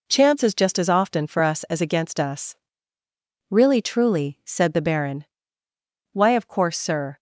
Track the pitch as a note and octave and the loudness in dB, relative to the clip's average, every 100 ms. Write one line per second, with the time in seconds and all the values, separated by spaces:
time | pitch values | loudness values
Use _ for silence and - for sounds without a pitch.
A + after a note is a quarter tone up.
0 | _ - C#4 D4 A#3 - F#3+ - F3 F3+ | _ 2 4 4 0 0 -2 0 2 0
1 | F#3+ E3 D3+ - D#3+ D#3 - D#3+ E3 E3 | 0 -4 -4 0 0 -2 -6 -4 -2 -2
2 | E3 - C#3+ C#3+ - - _ _ _ _ | -4 -4 -6 -6 -14 -18 _ _ _ _
3 | _ _ _ _ _ G3 C4+ B3+ - A#3 | _ _ _ _ _ 4 4 4 0 0
4 | A#3+ F3 C#3+ - - - E3+ E3 D#3 D#3 | 2 0 -2 -8 -14 -2 0 0 -2 -2
5 | C#3+ C#3 - _ _ _ _ _ _ _ | -4 -8 -14 _ _ _ _ _ _ _
6 | _ G3 G#3+ B3 - - F3 - - D3+ | _ 0 2 2 -2 -2 -2 -2 -6 -4
7 | C#3 C#3 | -6 -10